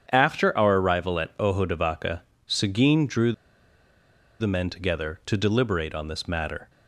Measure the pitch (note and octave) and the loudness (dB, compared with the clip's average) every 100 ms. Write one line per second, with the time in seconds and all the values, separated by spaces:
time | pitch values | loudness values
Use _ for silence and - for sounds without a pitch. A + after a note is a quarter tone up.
0 | - B2+ D3+ - G3 - G#2 G2 F#2 F2 | 2 4 4 2 0 4 4 4 4 0
1 | F2+ F2 D#2+ - G#2 F#2+ F2+ E2 E2 D#2+ | 0 -4 -4 -2 -2 0 -2 0 -2 -2
2 | F2 E2+ _ _ - - G#2 G2 C#3 D#3 | -6 -6 _ _ -8 -4 -2 2 2 2
3 | C#3+ A#2 A#2 A2+ _ _ _ _ _ _ | 0 0 0 -2 _ _ _ _ _ _
4 | _ _ _ _ A2 F#2 F2+ F2+ F2 E2 | _ _ _ _ -2 0 -2 -2 -4 -2
5 | D#2 D#2+ - G#2 G#2 A2+ A#2+ F2 D#2 D#2+ | -4 -8 -4 0 2 0 0 -2 -4 -6
6 | D#2 D#2 - E2 D#2 D2+ - _ | -8 -8 -6 -4 -4 -8 -14 _